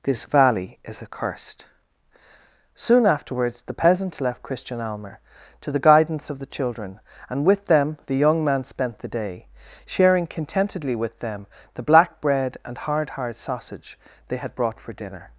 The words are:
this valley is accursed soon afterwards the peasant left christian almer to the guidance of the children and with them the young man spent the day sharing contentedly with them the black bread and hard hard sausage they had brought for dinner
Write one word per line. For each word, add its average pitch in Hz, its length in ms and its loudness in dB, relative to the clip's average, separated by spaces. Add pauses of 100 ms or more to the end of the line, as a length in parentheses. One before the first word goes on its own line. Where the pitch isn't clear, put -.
this 135 220 0
valley 123 580 2
is - 200 -12
accursed - 640 -8 (1040)
soon 240 320 4
afterwards 127 560 0
the - 140 -10
peasant 180 440 2
left 123 220 -2
christian 123 400 -6
almer 107 380 -8 (420)
to - 100 -8
the 139 140 -2
guidance 156 460 4
of 139 80 -6
the 139 120 -12
children 113 500 -6 (280)
and 139 160 -2
with 196 220 2
them 151 400 2
the 135 100 -2
young 151 260 4
man 139 220 0
spent 123 360 -4
the 117 80 -10
day 104 380 -6 (380)
sharing 185 420 2
contentedly 160 720 -4
with 110 240 -6
them 104 260 -8 (280)
the - 80 -8
black 156 400 4
bread 135 420 0
and 123 140 -10
hard 151 320 -4
hard 120 260 -6
sausage - 600 -6 (300)
they 131 100 -4
had 131 180 -8
brought 117 240 -2
for 110 140 -12
dinner 95 340 -12 (100)